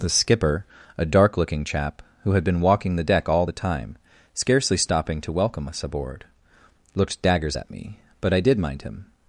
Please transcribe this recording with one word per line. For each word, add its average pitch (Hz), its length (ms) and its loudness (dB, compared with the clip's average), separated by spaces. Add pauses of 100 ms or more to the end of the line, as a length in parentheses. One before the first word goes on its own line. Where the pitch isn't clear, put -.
"The 90 80 -2
skipper, 85 560 2 (320)
a 85 80 0
dark 95 320 4
looking 80 260 -2
chap, 73 380 -4 (220)
who 101 80 0
had 95 120 2
been 90 160 2
walking 92 360 2
the 85 80 -2
deck 82 260 0
all 85 160 2
the 90 80 0
time, 69 480 -6 (340)
scarcely 127 440 2
stopping 80 460 -2
to 82 100 -8
welcome 85 340 -2
us - 180 -10
aboard, 69 440 -8 (680)
looked - 280 -2
daggers 82 340 0
at - 160 -10
me, - 300 -16 (200)
but 92 120 0
I 92 80 4
did 123 180 4
mind 71 240 -4
him. 65 240 -12 (220)